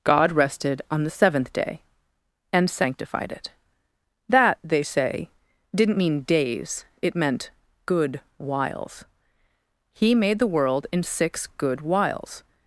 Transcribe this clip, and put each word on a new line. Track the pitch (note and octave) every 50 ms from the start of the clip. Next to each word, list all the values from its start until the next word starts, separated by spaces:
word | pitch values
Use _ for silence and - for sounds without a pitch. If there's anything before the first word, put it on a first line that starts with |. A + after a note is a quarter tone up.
| _
God | - D3 D3 D#3 E3+
rested | E3 D3+ C#3 C#3+ - - - C#3+ C#3 C3+ - _
on | D3+ D3+ D3+
the | D#3
seventh | - - G#3 F#3 D3 C3+ C3 - -
day, | - - - - - _ _ _ _ _ _ _ _ _ _ _ _ _ _
and | - F3+ F3+ F3+
sanctified | - - - B2+ C3 - - - - - - -
it. | - - - - _ _ _ _ _ _ _ _ _ _ _ _ _ _ _ -
That, | A3+ C4 B3 G#3+ - _ -
they | D#3 E3 D3
say, | D3 - - C#3+ C3 A#2+ - - - - _ _ _ _ _ _ _ _ -
didn't | F#3+ A3 G#3 G#3
mean | F#3+ F3+ E3 D3+ D3
days; | C3 - E3+ D#3 C#3+ B2 A2+ D2 - - - - - _ _ _
it | - F3 -
meant | F3 D#3 C#3+ B2+ A2 - - _ _ _ _ _ _ _
good | - F#3 E3+ D3+ C#3 C3 C#3+ _ _ _
whiles. | _ - C3+ C#3 C#3 C3+ - - - - - - - - _ _ _ _ _ _ _ _ _ _ _ _ _ _ _ _ _ _
He | - A3 A3 A#3+
made | A#3 G#3 G3 G#3+ G#3+
the | B3
world | G#3+ E3+ D#3 C#3 C3 C3 C#3+ - -
in | - F3+ E3+
six | - - - E3 - - - -
good | - _ - D3 C3+ B2+ B2+
whiles. | D3+ D#3 F3+ G3 G3 D3 - - - - - - _ _ _ _ _